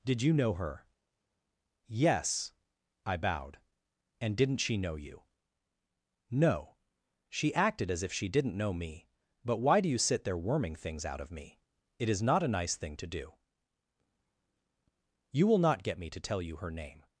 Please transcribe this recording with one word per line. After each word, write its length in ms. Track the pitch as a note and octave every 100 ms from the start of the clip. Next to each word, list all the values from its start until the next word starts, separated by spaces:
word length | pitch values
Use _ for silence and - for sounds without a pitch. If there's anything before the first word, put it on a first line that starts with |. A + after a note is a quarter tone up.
"Did 180 | B2+ B2
you 120 | C3+
know 200 | D#3 A#2+
her?" 340 | F2+ E2 C#2 _ _ _ _ _ _ _ _ _ _
"Yes. 680 | _ A2+ D#3+ G2+ - - - _ _ _ _ _
I 120 | - F2+
bowed." 420 | G2 D#2+ C#2 - _ _ _ _ _ _
"And 160 | A2+ G#2
didn't 200 | C3+ B2+
she 200 | - G#2+
know 180 | F2+
you?" 280 | D#2 D2 - _ _ _ _ _ _ _ _ _ _ _
"No, 480 | B2 D#3+ E2+ - _ _ _ _ _ _
she 240 | - D3+
acted 380 | D#3+ G#3 - F#2
as 120 | F2
if 80 | F#2
she 180 | - G2
didn't 280 | B2 C3+ F#2
know 160 | G#2+
me... 340 | F2 E2 D#2 _ _ _ _
But 140 | A#2 A2+
why 240 | C3 F#3+
do 80 | F#3
you 80 | A#2+
sit 260 | - B2
there 140 | - F2
worming 380 | F2+ D3+ F#2
things 280 | D#2 E2+ D#2
out 160 | D#2+ C#2
of 120 | C#2
me? 280 | D#2+ C#2+ _ _ _ _ _
It 120 | A2+
is 120 | G2
not 220 | A2+ E3+
a 40 | D#3
nice 280 | F#2+ F2
thing 200 | - D#2+ D2
to 100 | E2+
do. 260 | E2 C2+ _ _ _ _ _ _ _ _ _ _ _ _ _ _ _ _ _ _ _ _
You 160 | C3 G#3
will 100 | G#3+
not 260 | E3 A2+
get 140 | G#2 E2+
me 120 | E2
to 80 | -
tell 220 | - G2+
you 160 | E2+ D#2
her 120 | F2
name." 340 | D#2+ D2+ D2 _ _